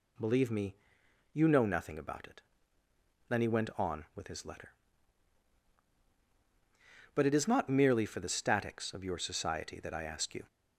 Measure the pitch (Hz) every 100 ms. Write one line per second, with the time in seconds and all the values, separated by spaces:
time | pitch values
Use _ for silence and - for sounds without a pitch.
0 | _ - 110 127 123 107 101 - _ _
1 | _ _ _ 147 160 143 110 85 - 78
2 | 71 - - - _ _ _ _ _ _
3 | _ _ _ 120 117 110 110 - 92 78
4 | - - 95 85 - - - _ _ _
5 | _ _ _ _ _ _ _ _ _ _
6 | _ _ _ _ _ _ _ _ - -
7 | - - 139 147 220 247 - 135 139 117
8 | 104 104 90 - - 104 98 - - 95
9 | 92 87 - 90 90 80 80 82 82 80
10 | 80 80 - - - _ _